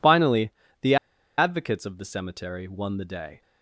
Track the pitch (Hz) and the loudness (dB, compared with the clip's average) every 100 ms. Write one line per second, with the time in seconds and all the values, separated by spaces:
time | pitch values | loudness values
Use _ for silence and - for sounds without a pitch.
0 | 151 170 151 117 110 _ _ _ 131 135 | 6 6 6 2 0 _ _ _ 2 2
1 | _ _ _ - 175 175 156 107 104 92 | _ _ _ 0 0 0 -4 -4 -6 -12
2 | 98 98 92 - 90 90 92 98 101 98 | -10 -8 -8 -10 -10 -10 -10 -8 -6 -6
3 | 92 92 76 76 _ _ | -8 -10 -12 -16 _ _